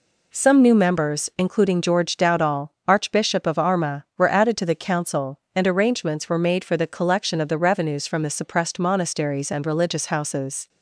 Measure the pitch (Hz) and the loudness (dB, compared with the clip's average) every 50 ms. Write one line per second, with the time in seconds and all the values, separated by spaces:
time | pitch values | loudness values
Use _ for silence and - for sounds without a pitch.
0 | _ _ _ _ _ _ - - - 269 277 277 247 240 233 214 185 180 190 165 | _ _ _ _ _ _ -10 2 4 6 6 8 8 6 6 6 4 4 2 0
1 | 151 147 147 147 - - _ - 185 185 - - 202 196 180 175 170 175 175 175 | 0 -2 -2 -4 -6 -8 _ -4 -4 -2 2 2 2 4 2 0 0 2 2 2
2 | 175 - - - 185 170 175 165 165 151 147 143 147 - _ _ _ - 190 208 | 0 -2 -2 0 2 2 2 2 0 0 0 -4 -6 -10 _ _ _ 0 0 0
3 | - - - 208 220 - - 185 - 170 151 175 156 180 185 175 165 147 143 147 | 0 0 0 0 0 0 -2 -2 -2 -2 -2 0 0 0 0 0 0 -2 -4 -8
4 | - _ _ - 180 - - 196 220 240 220 - 196 170 160 _ - - 185 175 | -12 _ _ 0 2 2 4 4 2 2 0 -2 -2 -2 -4 _ -2 -2 -2 -2
5 | 175 - - 147 139 131 139 _ _ _ _ 185 185 190 180 190 208 240 247 - | -2 -2 -2 -4 -4 -4 -8 _ _ _ _ 0 0 2 2 2 2 0 0 -2
6 | - 160 151 151 - - 175 165 170 175 175 185 - - 175 160 165 - - - | -2 -4 -4 -4 -4 -2 -2 0 2 0 0 -2 -2 -2 -2 -2 -2 -4 -2 -4
7 | 175 175 180 208 - - 180 160 151 147 165 151 175 180 202 202 165 156 147 143 | 0 0 0 0 -2 -4 -2 -2 -2 -2 -2 0 2 2 2 2 -2 -4 -4 -6
8 | - - - 160 151 147 - - 160 - - 175 170 - - - 175 175 196 190 | -6 -4 -4 -4 -2 -4 -4 -6 -8 -4 -2 -2 -2 -2 -4 -2 -2 0 0 0
9 | 175 - - - 151 147 143 139 143 - - 147 143 160 151 160 175 170 - 151 | -2 -4 -4 -4 -4 -2 -2 -4 -4 -4 -6 -4 -4 -2 0 0 0 0 -2 -6
10 | - - 170 151 147 - - 143 135 135 - - - _ _ _ | -4 -4 -4 -4 -4 -4 -4 -6 -6 -6 -8 -10 -12 _ _ _